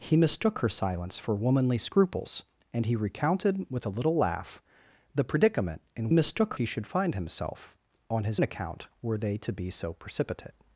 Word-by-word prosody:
He 155 - +4
mistook 165 +7 +4
her 120 - +3
silence 90 -4 -1
for 110 - -1
womanly 125 +3 +3
scruples, 190 - +2 0.3
and 115 -1 -1
he 120 - +2
recounted 180 - +1
with 125 -2 -5
a - - -1
little 120 +11 +1
laugh 95 - -1 0.5
the - - +2
predicament 100 - +2
in 115 -1 -3
mistook 170 +7 +4
he 120 - -1
should 110 -1 -4
find 185 -2 +1
himself 85 -5 -5 0.3
on 115 -1 0
his 110 0 0
account - - -3 0.2
were 115 -2 -1
they 105 -1 -2
to - - -4
be 90 -2 -6
so 85 -2 -2
precipitate. - - -5
115 Hz, 175 wpm, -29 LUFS, 105-160 Hz, 0.5 s, He